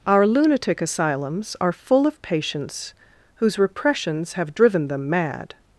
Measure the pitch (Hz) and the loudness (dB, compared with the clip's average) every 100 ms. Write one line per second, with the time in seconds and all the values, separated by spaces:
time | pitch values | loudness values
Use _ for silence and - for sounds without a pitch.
0 | - 196 202 247 311 277 - 170 165 - | 4 4 4 4 4 2 0 -2 -4 -2
1 | 156 139 143 170 214 - 180 170 - 262 | -2 -2 -4 -6 -8 -4 -4 -4 0 2
2 | 294 - - 160 - 147 127 - - _ | 2 -2 -4 -4 -4 -8 -8 -12 -14 _
3 | _ _ _ _ 226 202 190 - 294 285 | _ _ _ _ -2 2 0 2 -2 0
4 | 175 156 170 - 156 147 226 185 143 139 | -4 -4 -6 -6 -6 4 4 4 -2 -4
5 | 139 175 156 127 - - _ | -2 -2 -2 -6 -12 -18 _